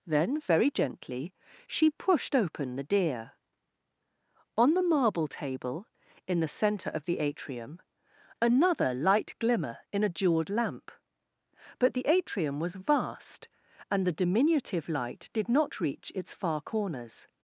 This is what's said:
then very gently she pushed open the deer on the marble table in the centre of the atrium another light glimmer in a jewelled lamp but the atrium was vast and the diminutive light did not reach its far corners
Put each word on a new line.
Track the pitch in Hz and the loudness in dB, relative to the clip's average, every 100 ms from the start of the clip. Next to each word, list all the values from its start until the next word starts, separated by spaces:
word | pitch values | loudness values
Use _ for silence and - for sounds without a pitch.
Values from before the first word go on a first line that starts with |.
then | - 151 185 294 | 0 0 2 -2
very | - 165 269 | 2 2 4
gently | - 139 127 - 123 165 _ _ - - | 0 -2 -4 -8 -6 -6 _ _ -20 -12
she | - 311 | 2 2
pushed | - - 339 - | 2 2 2 2
open | 269 180 - 131 127 | 0 0 -2 -4 -4
the | |
deer | 139 202 175 120 117 _ _ _ _ _ _ _ _ _ _ _ _ - | 0 2 2 -2 -8 _ _ _ _ _ _ _ _ _ _ _ _ 2
on | 254 | 4
the | 349 | 4
marble | 359 302 240 175 156 | 2 2 2 0 -4
table | - 139 131 127 147 226 _ _ - - | -4 -6 -4 -4 -6 -10 _ _ -18 -2
in | 175 | 0
the | 160 | 0
centre | - 208 208 - | 0 -2 0 -4
of | - | -6
the | - 170 | -4 -2
atrium | 147 147 - 123 117 165 _ _ _ _ _ _ | -2 -4 -10 -10 -10 -14 _ _ _ _ _ _
another | 233 247 359 339 139 | 4 4 4 4 0
light | 127 170 208 - - | 2 2 2 0 -2
glimmer | 233 226 135 117 _ | 0 0 -2 -8 _
in | 202 | -2
a | 208 | -2
jewelled | 175 190 165 160 | 2 2 2 0
lamp | 208 220 127 - - _ _ _ _ _ _ - - | -2 -4 -6 -16 -20 _ _ _ _ _ _ -20 0
but | 262 | 2
the | 247 - | 2 2
atrium | 370 - - 151 143 | 2 2 -2 -2 0
was | 175 185 | -4 -4
vast | 185 294 143 113 - - - _ _ - - | 0 2 0 -8 -16 -18 -20 _ _ -20 -2
and | 196 180 | 0 0
the | |
diminutive | 165 180 202 294 320 - 175 - | 0 2 4 4 2 0 -6 -2
light | 151 123 - - | -4 -4 -8 -6
did | 226 208 | -4 0
not | 254 285 - | 0 0 -2
reach | 147 - - - | -4 -4 -8 -10
its | 180 | -10
far | - 180 151 | -6 -4 -4
corners | - 220 202 135 117 - - _ | -4 -4 -4 -6 -8 -16 -20 _